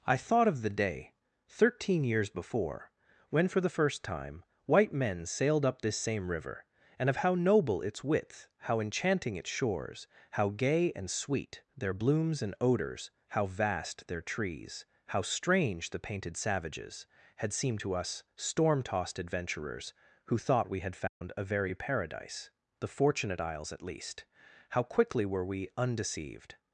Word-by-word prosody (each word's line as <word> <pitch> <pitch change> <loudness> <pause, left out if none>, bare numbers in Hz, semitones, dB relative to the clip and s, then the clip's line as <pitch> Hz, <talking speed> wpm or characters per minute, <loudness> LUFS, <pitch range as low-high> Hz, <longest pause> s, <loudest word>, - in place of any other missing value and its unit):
I 125 - +5
thought 230 - +5
of 140 - +2
the 105 - 0
day, 100 -9 -1 0.3
thirteen 210 -7 +3
years 110 -4 +1
before, 90 - -4 0.4
when 160 +5 +5
for 190 +1 +2
the 185 - +2
first 150 -5 +1
time 75 -1 -8 0.2
white 205 -4 +6
men 100 - -1
sailed 140 - +3
up 130 0 0
this 110 -2 0
same 105 -5 -2
river, 85 -3 -5 0.3
and 130 +2 +3
of 130 - 0
how 180 0 +4
noble 195 +4 +5
its - - -5
width, - - -1
how 115 -1 0
enchanting 125 - +1
its 85 - -6
shores, - - -3 0.2
how 105 -1 +2
gay 150 +11 +2
and 95 -2 -7
sweet - - -3
their 95 -2 -2
blooms 145 +8 +2
and 100 -4 -4
odors, 120 - +1 0.2
how 100 -1 +1
vast 100 0 -2
their - - -6
trees, - - -5 0.2
how - - 0
strange 155 - +2
the - - -6
painted 95 -6 -7
savages, - - -4 0.3
had 105 - -3
seemed 110 -2 0
to 100 -2 -2
us, 90 -1 -4
storm 155 -4 +3
tossed 90 -6 -3
adventurers, 90 -1 -5 0.3
who - - +1
thought - - +2
we 95 -1 -3
had 95 -2 -6
found 90 -1 -7
a 100 - -3
very 100 -2 0
paradise, - - -4 0.3
the - - -4
Fortunate 120 -10 +2
Isles 80 -2 -5
at - - -12
least. - - -9 0.5
How 125 - +3
quickly 230 - +2
were 95 -2 -2
we 95 0 -5
undeceived! 120 -5 -3
110 Hz, 160 wpm, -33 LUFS, 95-150 Hz, 0.5 s, white